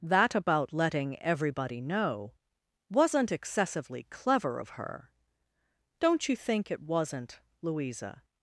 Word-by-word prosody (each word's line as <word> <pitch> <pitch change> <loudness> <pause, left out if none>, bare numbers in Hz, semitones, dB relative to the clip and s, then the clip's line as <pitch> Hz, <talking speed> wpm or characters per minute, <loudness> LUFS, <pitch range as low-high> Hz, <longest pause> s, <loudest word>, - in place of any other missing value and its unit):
That 190 +8 +5
about 160 - +2
letting 155 -4 0
everybody 140 -7 -1
know, 130 - -2 0.6
wasn't 290 -6 +4
excessively - - -2
clever 265 0 +1
of - - -9
her. - - -10 0.9
Don't 330 -2 +3
you 260 - +2
think 215 -4 -1
it - - -4
wasn't, 150 -6 -3 0.2
Louisa 135 - -5
165 Hz, 115 wpm, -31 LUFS, 135-215 Hz, 0.9 s, That